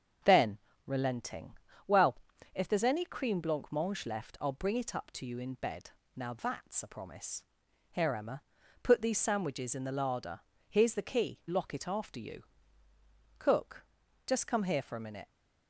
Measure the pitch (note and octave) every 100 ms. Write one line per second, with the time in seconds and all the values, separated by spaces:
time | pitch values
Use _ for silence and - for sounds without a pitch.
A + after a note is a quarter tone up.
0 | _ _ - F3+ A2+ G#2 _ _ - C3+
1 | C3 B2 - E2 - - _ - - G3
2 | D#3 - - _ - - F#3 G3+ A#3+ D4+
3 | F4+ - B3 F#3 D#3+ D3+ - D3+ F#3+ G3+
4 | - A2 - - C#3+ C3+ G3 A#3 A#3 F3
5 | - - B2 A#2+ B2+ B2+ A#2 D#2+ - _
6 | _ - A#2+ A#2+ A#3+ - _ - - -
7 | F#2 D2+ - - _ _ _ _ _ -
8 | D#3+ A2+ G#2+ C#3 _ _ _ - - A#3+
9 | A3+ G#3+ - G3+ E3 C3+ B2 C3+ C3 C#3
10 | C3+ B2+ - F#2 _ _ _ G#3 A#3 G#3
11 | - B3 D#3 - - F3+ - C#3+ - G#3
12 | - B2 G2+ F2 - _ _ - - _
13 | - _ _ - - G#3+ - - _ _
14 | _ _ - B3+ - A3+ F#3 D3 - A#2
15 | A2 G#2 - _ _ _